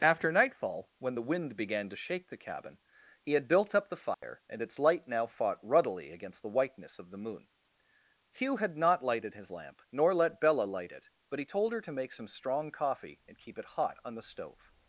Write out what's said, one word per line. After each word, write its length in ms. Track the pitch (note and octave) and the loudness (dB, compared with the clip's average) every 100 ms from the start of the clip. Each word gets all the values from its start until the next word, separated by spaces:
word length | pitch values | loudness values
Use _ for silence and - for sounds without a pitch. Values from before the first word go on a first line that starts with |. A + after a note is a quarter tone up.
After 300 | D#3 D#3+ E3 | 6 4 4
nightfall, 600 | F3 C4 - - F#3 - _ | 4 4 2 -4 -4 -10 _
when 180 | B2+ | -4
the 80 | B2 | -2
wind 360 | A#2 F3 D3+ G#2+ | 0 -2 -2 -4
began 320 | G2+ G#2 G2+ | -2 -2 -2
to 60 | G2 | -8
shake 340 | - F3+ F3+ | -6 -6 _
the 80 | A#2 | -14
cabin, 400 | - D#2 - - _ _ - _ | -8 -10 -10 -18 _ _ -20 _
he 120 | - | 0
had 160 | D3 B2+ | 0 4
built 260 | F3 G#3 D3+ | 4 6 0
up 140 | - | 0
the 80 | E3+ | -8
fire, 440 | - F#2 A#1+ - - | -4 -4 -6 -14 -12
and 140 | A2+ | -6
its 180 | A2+ - | -6 4
light 300 | D3 F3 - | 4 4 0
now 160 | A#2 A#2 | -2 -2
fought 360 | - A2 F2+ | 0 0 0
ruddily 520 | G#2 D3+ C3+ F2+ C#2+ | 4 4 4 -4 -8
against 280 | E2+ F#2 - | -12 -12 -8
the 60 | G#2+ | -2
whiteness 520 | A#2 C3+ - E2 - | 2 0 -2 -14 -14
of 100 | F2 | -12
the 80 | G2 | -10
moon. 300 | A2 F#2 _ _ _ _ _ _ _ _ _ | -8 -10 _ _ _ _ _ _ _ _ _
Hugh 240 | - C4 B3 | -6 -2 0
had 220 | G#3 D3+ | -2 2
not 260 | E3 F3+ | 4 4
lighted 300 | B2+ A#2 G#2 | 2 0 -2
his 180 | G#2 F#2 | -10 -12
lamp, 300 | F2 D2 C#2 _ | -12 -12 -18 _
nor 220 | B2+ E3 | 2 4
let 260 | F3+ E3 - | 6 2 4
Bella 240 | D#3 C#3+ | 4 4
light 300 | G2+ F#2+ F2+ | 0 -2 -8
it, 160 | C2+ - _ _ | -14 -20 _ _
but 80 | C#3 | -8
he 80 | C#3 | -4
told 280 | G3 A3+ | 0 0
her 80 | A3+ | -2
to 100 | F3+ | -6
make 200 | C#3 B2+ | -6 -6
some 160 | - A2 | -8 -10
strong 440 | - C3 C#3 D#3 | -6 -2 -2 -2
coffee 520 | - C#3+ B2+ D#2+ D2 - | -2 -2 -2 -8 -16 -20
and 100 | - | -18
keep 200 | - G#2+ | -12 -12
it 180 | - - | -8 -2
hot 220 | D3+ - | -2 -2
on 140 | B2+ A2+ | -10 -10
the 60 | |
stove. 500 | - - D#2 - - _ | -10 -8 -10 -12 -20 _